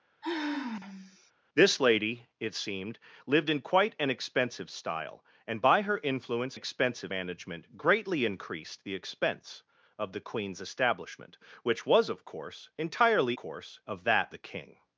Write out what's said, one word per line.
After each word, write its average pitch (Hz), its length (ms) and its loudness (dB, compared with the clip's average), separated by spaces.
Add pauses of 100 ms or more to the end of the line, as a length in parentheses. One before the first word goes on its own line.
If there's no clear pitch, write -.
(1500)
This 190 280 6
lady, 117 460 4 (120)
it 110 160 -6
seemed, 98 420 -6 (280)
lived 151 240 4
in 151 100 2
quite 196 400 2
an 143 100 2
expensive 123 600 -2
style, 78 540 -8 (220)
and 113 140 -6
by 160 220 6
her 202 200 -2
influence 127 560 -4
expensive - 600 -4
management 90 720 -8
greatly 180 480 2
increased 90 580 -6
the 98 100 -4
expense - 680 -4 (340)
of 98 160 -4
the 104 80 -6
queen's 98 400 -4
establishment, - 800 -2 (240)
which 117 240 0
was, 175 240 6
of 92 140 -6
course, - 520 -12
entirely 165 580 4
course - 520 -10
of 92 160 -8
that 104 280 2
the - 80 -14
king. - 380 -12 (220)